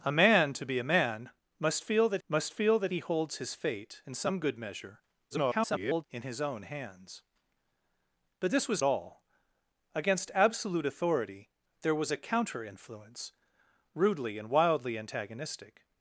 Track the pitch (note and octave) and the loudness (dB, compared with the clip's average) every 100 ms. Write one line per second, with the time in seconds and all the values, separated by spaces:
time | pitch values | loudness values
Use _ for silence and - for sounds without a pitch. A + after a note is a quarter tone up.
0 | - D3 G3+ G#3 D3 C3 C3 B2+ B2 F3 | 2 6 8 8 4 0 -4 -2 2 2
1 | B2+ A2 B2 _ _ _ D#3 D#3+ - A3 | 2 -2 -10 _ _ _ -2 -2 0 2
2 | A3+ F#3+ - D#3 - - G#3+ A3 F#3+ F3+ | 2 0 0 -2 -2 0 4 4 2 -2
3 | - D#3+ D#3 - B2+ - D#3+ G#2 G#2+ - | -2 -2 -2 -4 -8 -4 -4 -4 -10 -16
4 | - B2+ G3 F#3+ D3+ A2+ G#2+ F#2+ G2 G#2+ | -12 -4 -2 0 -2 -2 -10 -10 -14 -18
5 | _ _ _ D#3+ C3+ G#3+ A3+ G3 A2 E3 | _ _ _ 0 2 2 0 -2 0 -2
6 | D3+ B2 C3 A#2+ D3 A#2 G2+ D3 A#2 F#2 | -4 -10 -8 -6 -6 -6 -10 -10 -10 -14
7 | F#2+ - _ _ _ _ _ _ _ _ | -20 -20 _ _ _ _ _ _ _ _
8 | _ _ _ _ F#3 C4+ - D#3+ C#3 A2+ | _ _ _ _ 0 0 0 2 2 2
9 | F2 - _ _ _ _ _ _ _ D#3 | -4 -20 _ _ _ _ _ _ _ -4
10 | F#3+ F#3+ - G3 G#3+ A3+ G#3 F3 C#3+ - | 0 0 -2 4 4 4 -4 -2 -2 -2
11 | F3 D3+ G#2 G2 A2 _ _ _ D#3+ D#3 | 0 0 0 -8 -18 _ _ _ 0 0
12 | C#3+ C#3+ - A3+ A3+ C3 A2 F#2+ - G#2+ | 0 -4 0 -2 0 -6 -10 -12 -16 -16
13 | G#2+ B2 - _ _ _ _ _ _ D3+ | -14 -14 -14 _ _ _ _ _ _ 2
14 | G3 E3 A#2 G#2+ G#2+ C#3+ E3+ D3+ B2 A2 | 2 2 -4 -6 2 4 4 2 -2 -6
15 | A2 B2+ G#2 A2+ D3+ - G#2 _ _ _ | -4 -6 -6 -8 -10 -10 -16 _ _ _